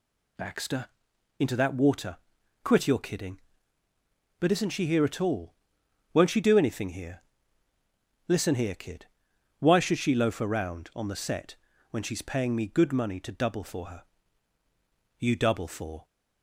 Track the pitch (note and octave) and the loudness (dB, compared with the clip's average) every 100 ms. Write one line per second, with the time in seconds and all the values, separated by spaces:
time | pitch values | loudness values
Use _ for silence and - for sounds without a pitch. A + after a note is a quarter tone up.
0 | _ _ _ - F#2+ - - C3+ B2 _ | _ _ _ -10 -10 -8 -6 -6 -6 _
1 | _ _ _ _ C3 B2 C3+ C3+ C#3+ B2+ | _ _ _ _ -2 2 0 4 4 4
2 | G2 F2 _ _ _ _ - A3 - A#2+ | -6 -12 _ _ _ _ 2 2 4 0
3 | - G2 F#2+ F#2+ _ _ _ _ _ _ | -2 -10 -10 -12 _ _ _ _ _ _
4 | _ _ _ _ F3 G3+ G#3 F3 E3 E3 | _ _ _ _ 0 0 -2 -2 0 2
5 | D3 - F#3 A2 E2+ _ _ _ _ _ | 2 0 -2 -2 -8 _ _ _ _ _
6 | _ D3+ F3 A3 G#3+ G#3+ C3+ - F#2+ F2+ | _ 4 4 4 6 6 4 -2 -8 -8
7 | E2 F2 _ _ _ _ _ _ _ _ | -12 -14 _ _ _ _ _ _ _ _
8 | _ _ - F3 - B2+ A2 F2+ - E2 | _ _ 0 0 2 0 0 -4 -12 -14
9 | - _ _ _ _ _ C#3 F3 - E3 | -18 _ _ _ _ _ 4 4 4 -2
10 | - B2 A#2 - G#2+ A2 F#2 E2+ E2+ - | 2 2 2 0 -4 -2 -4 -8 -12 -8
11 | G#2 G2 - F#2+ - - _ _ _ A#2 | -6 -6 -6 -6 -8 -20 _ _ _ -8
12 | G#2 G#2+ - C3+ B2 A2+ G#2 - D#3+ C3 | -6 -8 -6 -4 -2 -2 0 2 2 2
13 | A2 F#2 - F#2+ A#2 G2+ F#2 F#2 E2+ F2 | -4 -6 -12 -4 -4 -4 -8 -10 -10 -14
14 | _ _ _ _ _ _ _ _ _ _ | _ _ _ _ _ _ _ _ _ _
15 | _ _ A#2+ A2 A2+ G2+ E2+ - D#2+ D#2 | _ _ -2 2 0 0 -6 -10 -12 -12
16 | _ _ _ _ | _ _ _ _